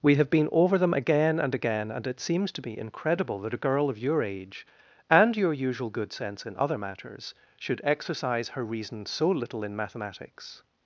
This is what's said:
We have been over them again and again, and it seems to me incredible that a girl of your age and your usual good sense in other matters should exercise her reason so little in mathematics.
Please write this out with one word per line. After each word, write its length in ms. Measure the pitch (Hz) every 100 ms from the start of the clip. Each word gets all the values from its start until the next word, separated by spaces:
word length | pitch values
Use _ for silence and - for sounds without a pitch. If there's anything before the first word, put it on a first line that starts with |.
We 120 | 147
have 160 | 143 143
been 180 | 160 151
over 280 | 160 180 190
them 160 | 175
again 440 | 139 131 147 156 160
and 140 | 139
again, 380 | 127 120 107 107
and 160 | 123 131
it 120 | 123
seems 320 | - 170 196
to 80 | -
me 100 | 123 110
incredible 640 | 107 - 156 165 123 101
that 120 | 107
a 140 | 120 139
girl 200 | 135 147
of 100 | 107
your 240 | 123 160
age 420 | 107 98 95 - - _ _ _ _
and 280 | 165 226 220
your 160 | 185
usual 360 | 143 131 120 120
good 220 | 107 104
sense 340 | - 110 101
in 120 | 117 101
other 200 | 143 127
matters 560 | 101 98 - 104 - - _ _
should 220 | - 98
exercise 680 | - - - 156 131 117 117
her 140 | -
reason 420 | 113 113 107 107
so 240 | 101 - 160
little 340 | 170 117 117
in 120 | 104
mathematics. 880 | 104 104 120 104 - - - - - _ _